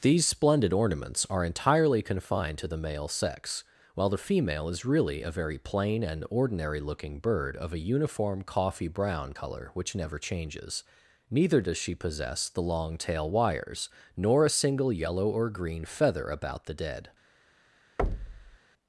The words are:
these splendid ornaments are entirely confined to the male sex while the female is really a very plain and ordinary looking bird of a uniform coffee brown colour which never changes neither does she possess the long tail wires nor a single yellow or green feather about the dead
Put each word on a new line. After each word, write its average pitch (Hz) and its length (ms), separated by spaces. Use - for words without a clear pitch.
these 160 240
splendid 147 480
ornaments 92 560
are 90 160
entirely 135 560
confined 92 560
to - 100
the 80 100
male 76 300
sex - 560
while 95 160
the 98 80
female 85 500
is 90 160
really 117 380
a - 80
very 78 300
plain 104 420
and 78 300
ordinary 92 480
looking 71 400
bird 73 380
of 82 160
a 82 60
uniform 104 640
coffee 95 460
brown 80 460
colour - 420
which - 220
never 78 240
changes 80 640
neither 147 300
does 87 160
she 87 180
possess 76 520
the - 140
long 82 340
tail 78 320
wires 92 600
nor 120 300
a 143 40
single 135 420
yellow 90 380
or 113 200
green 82 340
feather 85 460
about 73 360
the 78 100
dead 76 340